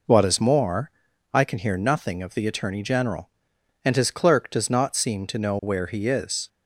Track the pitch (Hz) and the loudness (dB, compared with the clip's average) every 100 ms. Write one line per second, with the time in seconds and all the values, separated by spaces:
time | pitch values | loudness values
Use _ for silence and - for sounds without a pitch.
0 | - 113 95 - 113 147 104 90 147 _ | 6 6 6 2 2 2 2 -2 -6 _
1 | _ _ _ 131 135 113 107 92 110 151 | _ _ _ 0 0 -2 -4 0 0 0
2 | - 90 92 - 104 - 104 98 101 127 | -4 -6 -6 -4 -4 -4 -6 -6 -2 -2
3 | 123 82 87 _ _ _ _ _ 135 127 | -2 -6 -10 _ _ _ _ _ 0 2
4 | 120 - 175 139 - 120 - 123 135 - | 0 2 4 4 2 -4 0 0 0 -2
5 | 131 101 95 117 104 101 101 95 87 107 | -4 -4 -6 -4 -2 -2 -2 -4 -4 -4
6 | 107 131 82 - - _ | -2 -4 -4 -8 -8 _